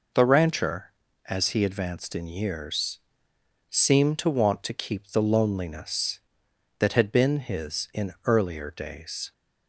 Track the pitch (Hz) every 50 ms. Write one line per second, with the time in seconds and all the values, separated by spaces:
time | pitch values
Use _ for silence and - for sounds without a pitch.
0 | _ _ _ 131 123 123 135 151 165 160 156 - 90 80 85 90 - _ _ _
1 | _ _ _ _ _ - 95 95 90 - - 110 101 98 95 98 92 87 87 80
2 | - - - 85 85 82 85 92 107 101 85 80 76 76 - - - - - _
3 | _ _ _ _ _ _ _ _ _ _ _ _ _ _ - - - - 139 139
4 | 143 147 151 - - 170 143 127 110 104 101 - - - 113 - - - 107 95
5 | _ - - 110 107 107 110 113 110 107 101 92 90 82 78 78 65 - - -
6 | - - - _ _ _ _ _ _ _ _ _ _ _ _ _ 107 101 - 123
7 | 110 101 - 123 127 135 147 143 123 - 101 82 78 76 - - - - _ 107
8 | 104 92 - _ _ 123 117 113 98 90 82 78 73 73 - - 78 76 71 73
9 | 82 - - - - - _ _ _ _ _ _ _